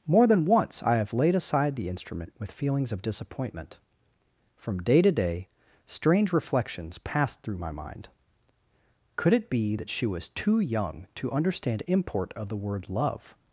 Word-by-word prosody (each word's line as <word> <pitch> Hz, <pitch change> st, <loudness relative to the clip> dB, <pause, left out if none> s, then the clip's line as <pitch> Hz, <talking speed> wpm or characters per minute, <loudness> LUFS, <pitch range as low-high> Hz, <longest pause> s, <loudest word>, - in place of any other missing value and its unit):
More 220 Hz, +10 st, +8 dB
than 205 Hz, -9 st, +5 dB
once 225 Hz, +5 st, +4 dB
I 115 Hz, -, +4 dB
have 110 Hz, -2 st, -1 dB
laid 155 Hz, +10 st, +4 dB
aside 145 Hz, -5 st, +2 dB
the 110 Hz, -8 st, -5 dB
instrument 90 Hz, -2 st, -8 dB
with 105 Hz, -3 st, -8 dB
feelings 140 Hz, +1 st, -1 dB
of 100 Hz, -4 st, -5 dB
disappointment. 110 Hz, -1 st, -7 dB, 0.8 s
From 90 Hz, -, -5 dB
day 150 Hz, -, +6 dB
to 200 Hz, +2 st, +6 dB
day, 90 Hz, -, -2 dB, 0.4 s
strange 180 Hz, +4 st, +3 dB
reflections 110 Hz, -, -1 dB
passed 145 Hz, +2 st, -1 dB
through 105 Hz, -4 st, -6 dB
my 85 Hz, -2 st, -7 dB
mind. 75 Hz, -1 st, -12 dB, 1.1 s
Could 170 Hz, -, +4 dB
it 235 Hz, -1 st, +2 dB
be 110 Hz, -4 st, 0 dB
that 110 Hz, 0 st, -6 dB
she 120 Hz, -, -1 dB
was 90 Hz, -5 st, -4 dB
too 215 Hz, +1 st, +1 dB
young 110 Hz, -, -2 dB
to 130 Hz, -, -5 dB
understand 140 Hz, -, -1 dB
import 180 Hz, -, -1 dB
of 110 Hz, -3 st, -8 dB
the 110 Hz, -, -5 dB
word 100 Hz, -2 st, -6 dB
love? -, -, -3 dB
120 Hz, 170 wpm, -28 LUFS, -, 1.1 s, More